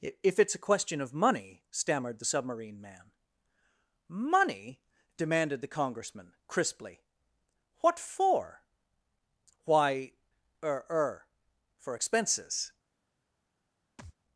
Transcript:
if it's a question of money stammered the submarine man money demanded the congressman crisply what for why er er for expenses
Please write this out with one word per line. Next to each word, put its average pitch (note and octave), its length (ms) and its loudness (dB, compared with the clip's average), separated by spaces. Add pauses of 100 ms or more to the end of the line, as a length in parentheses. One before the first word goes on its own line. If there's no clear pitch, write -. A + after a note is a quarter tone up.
if F3+ 380 0
it's - 160 4
a F3 40 -12
question F3+ 400 0
of C3 140 -6
money C#3+ 560 0
stammered B2 500 -2
the A#2 60 -12
submarine A2+ 560 -4
man G2 300 -20 (960)
money G3+ 720 0 (340)
demanded D#3+ 460 0
the C3+ 60 -8
congressman A2+ 680 -6 (120)
crisply - 540 -2 (800)
what E4+ 180 4
for A#3+ 640 0 (1000)
why C#3 480 4 (500)
er C#3+ 260 -2
er C#3+ 380 0 (500)
for B2+ 180 -8
expenses - 800 -2 (1600)